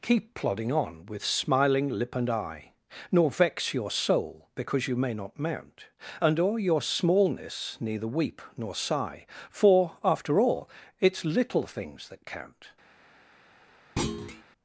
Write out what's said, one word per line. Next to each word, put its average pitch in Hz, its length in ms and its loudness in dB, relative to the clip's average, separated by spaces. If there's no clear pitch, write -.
Keep - 320 0
plodding 113 380 -2
on 87 340 -2
with 104 180 -10
smiling 139 640 2
lip 120 280 -4
and 123 120 0
eye, 90 460 -6
Nor 170 180 4
vex - 420 0
your 107 200 -4
soul 85 640 -2
because 131 320 -2
you 131 80 -2
may 123 180 -2
not 104 240 -8
mount, 143 480 -8
And 156 200 2
o'er 202 180 0
your 175 240 2
smallness 165 1000 0
neither 110 280 -4
weep 139 340 -4
nor 110 160 -6
sigh, 110 540 -4
For, 185 520 6
after 156 360 2
all, 208 280 0
it's 185 240 2
little 170 440 0
things 73 420 -10
that - 160 -18
count! - 460 -14